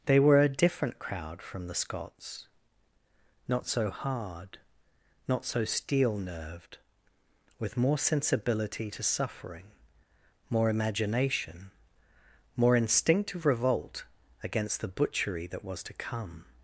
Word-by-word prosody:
They 140 -2 +7
were 140 0 +9
a 145 - +6
different 145 -2 +1
crowd 85 -3 -8
from 90 -2 -9
the 90 - -9
Scots, - - -6 1.0
not 125 0 -1
so 110 -3 0
hard, 100 -7 -6 0.7
not 130 -1 -1
so 120 -3 -1
steel 125 0 +1
nerved, 85 -3 -9 0.8
with - - -5
more 135 +5 +3
sensibility 110 -7 0
to - - -9
suffering, 90 +2 -2 0.8
more 115 -1 +2
imagination, 110 - -1 0.9
more 120 0 +6
instinctive 165 - +3
revolt 130 -3 +1 0.4
against 105 -1 -2
the - - -4
butchery 95 -6 -1
that 90 - -9
was 95 -2 -7
to - - -11
come. 95 -9 -8
115 Hz, 115 wpm, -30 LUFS, 95-135 Hz, 1.0 s, were